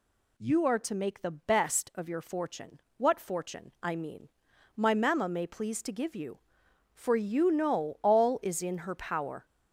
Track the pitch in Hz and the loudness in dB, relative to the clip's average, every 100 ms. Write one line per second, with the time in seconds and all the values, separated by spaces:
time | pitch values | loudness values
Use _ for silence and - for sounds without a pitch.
0 | _ _ _ _ 110 320 302 226 - 202 | _ _ _ _ 2 4 4 0 -2 -2
1 | 196 - 175 151 - 220 160 - - - | -4 -4 -8 -6 2 2 2 -2 -4 -10
2 | 165 165 - 180 170 - - - _ _ | -8 -8 -6 -6 -6 -8 -16 -20 _ _
3 | 269 339 - 180 165 80 - _ 175 165 | 0 0 -4 -6 -6 -14 -16 _ -6 -4
4 | 160 104 - _ _ _ _ - 220 214 | -6 -10 -20 _ _ _ _ 0 2 4
5 | 240 330 185 175 170 - 220 220 - 202 | 4 2 0 -2 -4 -6 -6 -4 -6 -6
6 | 320 208 143 - _ _ _ _ _ _ | -6 -6 -10 -12 _ _ _ _ _ _
7 | - 233 208 247 359 302 311 208 151 - | 0 2 2 2 4 4 2 0 -2 0
8 | 208 220 240 262 190 165 180 180 170 180 | 6 6 6 2 -4 -4 -4 -4 -6 -10
9 | - 165 139 131 _ _ _ | -4 -4 -4 -10 _ _ _